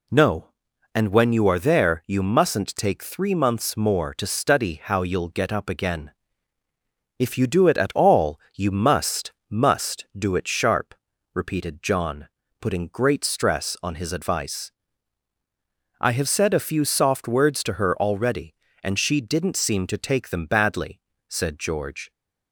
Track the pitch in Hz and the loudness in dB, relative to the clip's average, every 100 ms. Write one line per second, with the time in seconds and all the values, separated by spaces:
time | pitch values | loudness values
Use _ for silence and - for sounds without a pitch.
0 | _ 127 143 80 - _ _ _ _ 113 | _ 4 4 2 -8 _ _ _ _ -2
1 | 107 104 120 113 101 90 110 165 92 80 | 4 4 4 4 4 4 2 4 4 0
2 | - 98 95 127 175 110 95 - 104 90 | -2 -2 2 2 2 -2 -6 -4 -4 -4
3 | - - 196 180 131 113 - - 107 95 | -10 -6 -2 2 2 0 -4 -2 0 0
4 | 73 - 104 - - 143 101 78 - 98 | -2 -6 -6 -4 2 2 2 -6 -4 -2
5 | 92 90 85 - 92 107 - 90 95 85 | 0 -2 -2 -4 -2 -4 -4 -4 -4 -4
6 | 71 _ _ _ _ _ _ _ _ _ | -8 _ _ _ _ _ _ _ _ _
7 | _ _ 127 - 127 170 180 - 95 - | _ _ -2 0 2 4 4 4 0 2
8 | 185 139 78 76 _ - 98 98 123 123 | 4 6 2 -4 _ -2 0 2 4 2
9 | - - - _ _ 104 135 - - - | 0 -6 -10 _ _ 0 2 2 -2 -10
10 | - 101 101 90 - - 120 90 - - | -14 -4 0 0 -2 0 0 0 -4 -20
11 | _ _ _ 92 87 92 85 78 - 95 | _ _ _ -6 -4 -6 -6 -8 -2 -2
12 | 82 73 76 _ _ _ 110 92 85 - | -2 -6 -16 _ _ _ -6 -4 -6 -2
13 | 131 143 - - 110 73 - - 90 78 | 0 0 -4 -2 0 0 -4 -8 -8 -6
14 | 85 85 85 85 69 - - _ _ _ | -8 -6 -4 -4 -4 -10 -12 _ _ _
15 | _ _ _ _ _ _ _ _ _ _ | _ _ _ _ _ _ _ _ _ _
16 | 120 120 139 - 202 180 - 156 143 - | 0 0 0 2 2 2 0 -2 0 2
17 | 143 135 - 123 151 139 - 98 95 - | 2 2 0 2 2 2 -6 0 0 2
18 | 104 98 120 98 78 _ _ _ - 98 | 0 0 -2 -2 -10 _ _ _ -4 -2
19 | - 147 113 160 185 - - 101 92 104 | 0 0 0 -2 0 -2 -2 0 -2 -6
20 | - 135 - 87 80 110 104 90 73 - | -2 -2 -2 -6 0 2 2 0 -8 -12
21 | _ _ _ - 85 76 - 78 71 - | _ _ _ -4 -4 -4 -4 -4 -6 -12
22 | - _ _ _ _ | -18 _ _ _ _